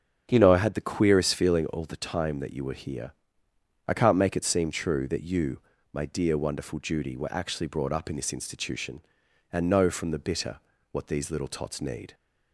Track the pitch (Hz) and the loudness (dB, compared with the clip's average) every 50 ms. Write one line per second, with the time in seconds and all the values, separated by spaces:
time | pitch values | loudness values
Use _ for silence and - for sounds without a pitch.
0 | _ _ _ _ _ - 123 117 104 92 92 90 104 107 95 - - - - - | _ _ _ _ _ 2 6 8 10 10 10 8 4 0 -2 -2 -6 -6 0 4
1 | 110 101 101 95 87 - - - 90 90 87 82 78 - - 82 80 76 78 - | 6 8 8 6 6 2 0 2 2 4 4 2 0 -2 -4 -8 -8 -8 -10 -10
2 | - - - 87 80 80 73 71 67 52 50 - 67 67 65 - - 69 67 60 | -10 -4 -2 -2 -2 -2 -2 -4 -8 -8 -8 -8 -6 -6 -8 -8 -10 -10 -8 -8
3 | 58 65 _ _ _ _ _ _ _ _ _ _ _ _ _ _ _ - 82 - | -10 -12 _ _ _ _ _ _ _ _ _ _ _ _ _ _ _ -4 0 4
4 | 123 110 90 90 98 92 - - - - - 90 82 78 - - - 90 78 69 | 4 4 6 6 4 2 2 -2 -2 0 0 0 0 0 -4 -4 -2 -2 -2 -2
5 | 67 65 80 - - 82 92 90 80 67 65 - _ _ _ _ _ _ - 71 | -2 -2 -4 -6 -4 -4 -2 -2 0 -2 -4 -8 _ _ _ _ _ _ -8 -6
6 | 73 71 - 95 87 82 78 73 73 76 73 69 - - - 76 - - 82 78 | -6 -6 -4 -2 0 0 0 0 0 -2 -4 -6 -8 -8 -10 -8 -6 -4 -4 -4
7 | 69 67 64 65 71 - - 90 90 - - - 85 71 - 78 69 69 73 80 | -4 -4 -6 -6 -8 -6 -6 -6 -6 -6 -6 -6 -6 -4 -4 -4 -2 -2 -2 -4
8 | - - 78 69 65 - 67 64 - - - - - - 65 - - - 60 71 | -4 -6 -8 -6 -6 -6 -8 -8 -10 -12 -8 -10 -8 -8 -6 -8 -8 -10 -12 -16
9 | _ _ _ _ _ _ _ _ _ _ - 87 87 87 98 98 92 87 - - | _ _ _ _ _ _ _ _ _ _ -4 -2 2 4 4 4 4 4 2 -2
10 | - 82 78 76 - - 85 - - 62 55 - _ _ _ _ _ _ - 76 | -4 -4 -4 -4 -4 -4 -4 -4 -6 -8 -10 -12 _ _ _ _ _ _ -8 -8
11 | - - 78 73 71 - 80 71 69 67 - - - - - - 76 67 60 53 | -6 -4 -4 -4 -4 -4 -6 -6 -6 -8 -8 -10 -10 -10 -8 -8 -6 -6 -8 -8
12 | 50 - - _ _ _ _ _ _ _ | -12 -16 -20 _ _ _ _ _ _ _